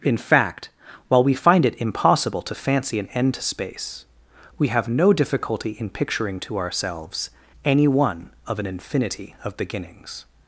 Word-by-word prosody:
In -, -, +2 dB
fact, -, -, +2 dB, 0.4 s
while 125 Hz, -1 st, +6 dB
we 135 Hz, +1 st, +4 dB
find 170 Hz, +6 st, +6 dB
it -, -, +1 dB
impossible 115 Hz, -3 st, +2 dB
to -, -, -7 dB
fancy 135 Hz, -3 st, -1 dB
an 100 Hz, -2 st, -5 dB
end 130 Hz, 0 st, +1 dB
to -, -, -10 dB
space, 60 Hz, 0 st, -5 dB, 0.5 s
we 145 Hz, -, +2 dB
have 120 Hz, 0 st, 0 dB
no 165 Hz, +13 st, +5 dB
difficulty 115 Hz, -, -2 dB
in 110 Hz, -3 st, -5 dB
picturing 100 Hz, -1 st, -3 dB
to 105 Hz, -, -6 dB
ourselves 90 Hz, -3 st, -4 dB, 0.4 s
any 145 Hz, +1 st, +5 dB
one 135 Hz, -, +1 dB, 0.2 s
of 110 Hz, -2 st, -4 dB
an 100 Hz, -, -3 dB
infinity 95 Hz, -1 st, -4 dB
of -, -, -8 dB
beginnings. -, -, -9 dB
120 Hz, 160 wpm, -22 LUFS, 100-135 Hz, 0.5 s, while